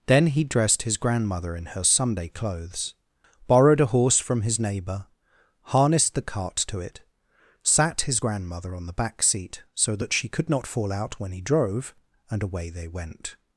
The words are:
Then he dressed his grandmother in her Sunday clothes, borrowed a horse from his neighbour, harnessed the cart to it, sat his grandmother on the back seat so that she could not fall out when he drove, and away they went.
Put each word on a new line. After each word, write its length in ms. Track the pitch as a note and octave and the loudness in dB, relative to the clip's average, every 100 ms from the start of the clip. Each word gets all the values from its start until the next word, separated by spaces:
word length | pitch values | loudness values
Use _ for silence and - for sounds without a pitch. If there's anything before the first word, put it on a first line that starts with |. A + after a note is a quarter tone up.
Then 220 | - C3 E3 | 4 4 4
he 160 | C#3+ | 2
dressed 400 | D3 B2 A2 - | 0 2 2 2
his 140 | A#2 - | 0 -2
grandmother 580 | B2 A#2+ G#2+ F2+ E2+ | 0 0 0 -4 -6
in 120 | E2+ F2 | -8 -8
her 160 | G2 | -2
Sunday 440 | F2+ - B2 G2 E2+ | 2 2 2 0 -6
clothes, 680 | - A2 E2+ E2+ - - _ _ _ _ _ - | -6 -6 -4 -8 -10 -10 _ _ _ _ _ 4
borrowed 340 | B2 C#3+ D3+ | 8 8 6
a 60 | D3 | 4
horse 320 | B2+ B2+ - | 4 4 2
from 220 | - B2 | 2 -2
his 180 | G#2+ A2+ | 0 -2
neighbour, 480 | G#2+ G2+ F#2 F#2+ - _ _ _ _ _ | -2 -4 -6 -8 -10 _ _ _ _ _
harnessed 520 | - C3 C#3+ D#3+ - | 0 4 4 4 2
the 60 | - | -2
cart 340 | - G#2 F2+ - - | -6 -6 -6 -4 -4
to 120 | G2 | -6
it, 220 | F2 - _ _ _ _ _ _ | -8 -14 _ _ _ _ _ _
sat 380 | - - D#3+ - | 2 4 4 0
his 200 | - B2 | -2 -2
grandmother 580 | A#2+ G#2 F2+ F2 F2+ F2+ | -2 -4 -6 -8 -8 -10
on 100 | F2 | -8
the 60 | |
back 300 | F2 A2+ - | -4 -6 0
seat 420 | - G2+ F2+ - - | 0 0 -8 -16 -14
so 220 | - - G#2 | -4 -2 -2
that 160 | A#2+ | -2
she 160 | - A2+ | -4 -2
could 220 | - D#3+ | -4 0
not 160 | C#3 - | -2 -2
fall 260 | - G2+ | -4 -2
out 260 | G2 A2 - | -2 -6 -6
when 140 | G2 | -8
he 80 | F#2 | -8
drove, 560 | F2+ D#3 A2 G#2+ - _ _ _ _ | 0 2 2 -2 -6 _ _ _ _
and 120 | G#2+ | -4
away 280 | G2+ F#2 E2+ | -4 -4 -8
they 180 | F2 E2+ | -10 -10
went. 480 | F2 D#2+ - - - _ | -8 -10 -10 -14 -14 _